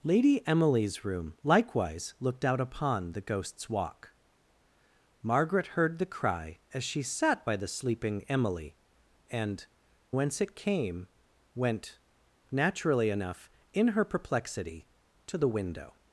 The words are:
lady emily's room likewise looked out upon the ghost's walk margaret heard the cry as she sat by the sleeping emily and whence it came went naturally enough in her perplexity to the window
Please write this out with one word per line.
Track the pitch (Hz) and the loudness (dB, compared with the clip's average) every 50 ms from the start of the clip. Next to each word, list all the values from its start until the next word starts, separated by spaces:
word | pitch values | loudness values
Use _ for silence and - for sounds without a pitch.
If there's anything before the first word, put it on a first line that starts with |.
| - | 2
lady | 151 180 226 247 285 285 240 - | 4 4 6 6 6 4 4 2
emily's | - 160 165 165 147 131 117 107 101 - - - | 2 4 6 6 6 6 4 4 2 -2 -4 -4
room | 104 92 90 82 80 - _ - | -4 -2 -2 -4 -6 -10 _ 4
likewise | 143 165 214 233 - - 120 92 80 80 85 - - - _ | 6 6 6 6 4 0 0 0 0 -4 -10 -12 -12 -10 _
looked | 127 127 123 127 - | -2 -2 -2 0 0
out | 131 127 131 | 0 0 0
upon | 131 127 - - 151 139 123 98 90 87 | -2 -4 -4 -4 0 0 0 0 -2 -4
the | 82 101 | -6 -8
ghost's | 92 - 110 98 92 - - - - - | -4 -2 -2 -2 -2 -6 -12 -14 -8 -4
walk | 110 101 87 - - _ - - _ _ _ _ _ _ _ _ _ _ _ _ _ _ _ _ _ _ _ _ _ _ | -2 -2 -2 -2 -6 _ -20 -20 _ _ _ _ _ _ _ _ _ _ _ _ _ _ _ _ _ _ _ _ _ _
margaret | - 110 117 135 160 156 190 190 165 | -2 2 2 2 2 2 0 0 0
heard | - - 175 165 160 165 165 | 0 2 2 2 2 2 -2
the | 180 | -4
cry | - - - - 110 90 85 80 78 78 _ _ _ - | -6 -4 -2 0 0 0 0 -6 -10 -12 _ _ _ -8
as | 131 127 | -8 -6
she | - - 151 131 | -4 -4 -4 -4
sat | - - - 320 320 277 - - | -4 -2 0 2 2 2 0 0
by | 120 107 | -2 -2
the | 98 101 | -2 -2
sleeping | 95 - - - 123 113 - - 107 104 101 - - | -6 -6 -4 -2 -2 -2 0 -2 -2 -2 -4 -4 -2
emily | 139 135 120 104 90 82 78 69 - _ _ _ _ _ _ _ _ _ _ _ | 0 0 2 0 0 -4 -8 -12 -16 _ _ _ _ _ _ _ _ _ _ _
and | - 117 110 104 98 92 - _ _ _ _ _ _ _ _ _ - | -4 -4 -2 -2 -4 -6 -10 _ _ _ _ _ _ _ _ _ -2
whence | 131 139 143 139 - | -2 -2 -2 -2 -4
it | 208 - - | -4 -6 -6
came | - - 208 202 175 123 92 85 87 90 _ _ _ _ _ _ _ _ _ _ | -6 -4 -2 -2 -2 -2 -4 -6 -8 -10 _ _ _ _ _ _ _ _ _ _
went | 123 127 120 110 107 - - - _ _ _ _ _ _ _ _ _ _ _ | -2 0 0 0 -2 -6 -14 -18 _ _ _ _ _ _ _ _ _ _ _
naturally | 131 135 147 185 190 - - 165 143 123 113 107 | -2 0 0 0 -2 0 0 2 2 4 4 2
enough | 101 101 98 90 87 - - - _ _ _ _ | 0 0 -2 -4 -8 -10 -14 -20 _ _ _ _
in | - 190 220 240 | 0 2 2 2
her | 196 220 202 | 2 0 0
perplexity | - - 175 - - 139 117 - - - - 87 - 80 82 - _ _ _ _ _ _ _ _ | 0 -2 -6 -2 -2 -2 -2 -2 -4 -8 -8 -8 -8 -10 -14 -18 _ _ _ _ _ _ _ _
to | - - | -10 -2
the | 170 151 127 | 0 0 0
window | 110 107 95 90 82 78 - - _ _ _ _ | 0 0 -2 -2 -6 -8 -12 -16 _ _ _ _